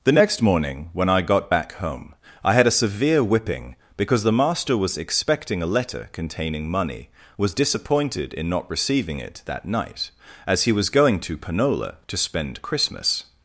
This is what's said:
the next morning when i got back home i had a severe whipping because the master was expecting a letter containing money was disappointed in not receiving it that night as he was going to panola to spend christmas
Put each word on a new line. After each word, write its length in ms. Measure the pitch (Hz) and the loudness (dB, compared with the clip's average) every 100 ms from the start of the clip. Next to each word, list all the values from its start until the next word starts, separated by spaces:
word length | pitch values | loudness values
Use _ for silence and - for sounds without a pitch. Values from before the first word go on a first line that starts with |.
the 80 | - | 6
next 300 | 165 208 - | 6 4 4
morning 480 | 110 85 71 67 85 | 4 4 0 -6 -10
when 160 | 82 92 | -2 2
i 120 | 95 | 2
got 300 | 90 98 - | 4 0 2
back 240 | 85 76 | 0 0
home 400 | - 87 67 - - - - | -6 -6 -6 -12 -20 -20 -4
i 80 | - | 2
had 160 | 117 120 | 4 4
a 20 | |
severe 500 | - 110 101 143 160 | 4 0 0 2 2
whipping 540 | 107 113 - 67 60 - _ - | 4 2 0 -6 -8 -18 _ -6
because 260 | 104 123 | 0 2
the 80 | 110 | 4
master 460 | 113 147 170 - 117 | 4 2 0 0 0
was 200 | 92 - | 0 -2
expecting 640 | 87 - - 151 - 95 | -4 -2 0 -2 0 -2
a 60 | 85 | 0
letter 420 | 113 123 62 53 | -2 -2 -10 -10
containing 580 | - 82 - 80 78 78 | -8 -6 -4 -4 -4 -4
money 400 | 92 82 57 - _ - - | -2 -2 -6 -16 _ -20 -2
was 160 | 101 | -2
disappointed 800 | - 143 120 - 147 147 - 67 | 2 0 0 0 0 0 -4 -6
in 160 | - 82 | -4 -2
not 200 | 87 - | -2 -2
receiving 500 | 80 - 139 87 71 | -4 0 0 0 -6
it 220 | 50 - | -8 -12
that 200 | - 67 | -10 -8
night 440 | - 110 - - - _ - - | -4 -4 -4 -8 -10 _ -20 -12
as 180 | - 92 | -2 0
he 100 | 117 | 2
was 160 | 104 101 | 2 2
going 320 | 139 143 92 | 4 4 2
to 160 | - 80 | -2 -8
panola 560 | - 85 139 80 53 - - | -4 0 0 0 -4 -10 -8
to 100 | 95 | -6
spend 440 | - 85 71 62 | -4 -4 -6 -8
christmas 640 | - 151 - - - - - _ | -6 -2 -2 -2 -4 -4 -8 _